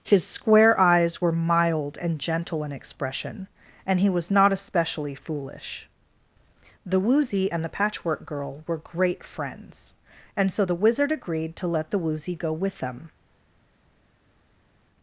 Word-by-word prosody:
His 200 -5 +5
square 220 0 +6
eyes 175 -2 +4
were 175 -2 +2
mild 165 -3 +1
and 165 -3 -3
gentle 165 0 -2
in 145 - -7
expression, 140 +8 -6 0.4
and 190 -1 +2
he 200 +1 +4
was 175 0 -1
not 200 0 +6
especially 165 -7 -1
foolish. 145 -2 -8 1.0
The 185 +1 +2
Woozy 210 - +2
and 170 -1 -3
the 165 - -4
Patchwork 200 -4 -2
Girl 145 0 -8
were 165 -1 -2
great 180 +3 -2
friends, - - -10 0.4
and 195 -1 +2
so 200 +2 +1
the 180 -1 -1
Wizard 230 - +3
agreed 165 - -4
to 180 - -3
let 160 -2 -2
the 205 - +1
Woozy 160 0 -3
go 160 -1 -3
with 190 +5 -4
them. 130 +5 -8
170 Hz, 145 wpm, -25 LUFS, 160-195 Hz, 1.0 s, square